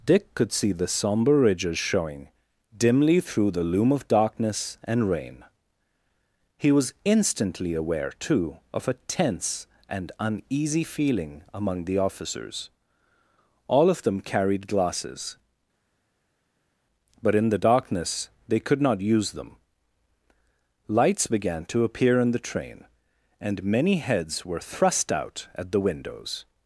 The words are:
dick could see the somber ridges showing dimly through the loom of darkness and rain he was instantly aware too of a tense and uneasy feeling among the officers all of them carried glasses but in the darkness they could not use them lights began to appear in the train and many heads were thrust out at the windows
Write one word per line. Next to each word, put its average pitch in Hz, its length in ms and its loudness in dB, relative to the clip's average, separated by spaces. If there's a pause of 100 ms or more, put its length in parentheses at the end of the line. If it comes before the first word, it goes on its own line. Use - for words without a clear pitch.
dick - 280 4
could 113 180 0
see 107 200 0
the 87 160 -2
somber 113 500 2
ridges 92 400 2
showing 76 520 -4 (460)
dimly 143 460 4
through 104 300 0
the 87 120 -2
loom 95 280 2
of 139 160 -2
darkness 110 760 0
and 113 260 0
rain 65 340 -4 (1120)
he 147 140 4
was 143 240 2 (100)
instantly 101 720 0
aware 80 440 -2
too 92 380 -2 (160)
of - 140 -4
a 127 80 -2
tense - 720 -4 (200)
and 95 320 -8
uneasy 143 640 -4
feeling 92 600 -2 (100)
among 95 320 -4
the 95 140 0
officers 80 720 -4 (960)
all 147 200 4
of 180 140 0
them 98 180 -2
carried 98 480 -2
glasses 87 680 -4 (1800)
but 104 140 2
in 110 140 4
the 104 80 2
darkness 110 760 0 (180)
they 113 120 2
could 139 240 0
not 113 180 2
use 107 300 0
them 60 260 -14 (1300)
lights 127 380 2
began 90 400 -2
to 117 180 0
appear 123 360 2
in 123 140 2
the 120 60 -2
train 62 460 -8 (540)
and 101 240 -4
many 131 340 2
heads 87 500 -4
were 85 120 -6
thrust - 520 0
out - 440 -4
at 90 160 -8
the 101 100 2
windows 69 680 -6 (200)